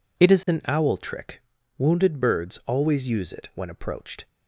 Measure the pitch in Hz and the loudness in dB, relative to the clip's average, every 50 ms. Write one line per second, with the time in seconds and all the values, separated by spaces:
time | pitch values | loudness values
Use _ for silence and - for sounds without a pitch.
0 | _ _ _ _ 175 175 196 180 - - 165 156 - - 135 156 160 139 101 - | _ _ _ _ 6 6 6 4 4 0 -2 -2 -2 -2 -2 0 2 0 0 -2
1 | - - - - - - - - _ _ _ _ _ _ _ - 131 151 170 175 | -4 -10 -10 -10 -12 -14 -20 -20 _ _ _ _ _ _ _ -2 2 2 2 4
2 | 190 185 156 135 123 123 98 85 87 90 - - _ - 123 135 147 156 151 139 | 2 0 2 2 2 2 2 2 0 -6 -8 -10 _ -4 -2 0 0 0 0 0
3 | 127 127 117 107 92 82 - - - - _ - 92 87 85 _ - 101 80 - | 0 -2 -2 -2 -2 -6 -8 -14 -16 -14 _ -10 -10 -10 -8 _ -6 -6 -6 -6
4 | - - - - - _ _ _ _ | -10 -14 -14 -14 -16 _ _ _ _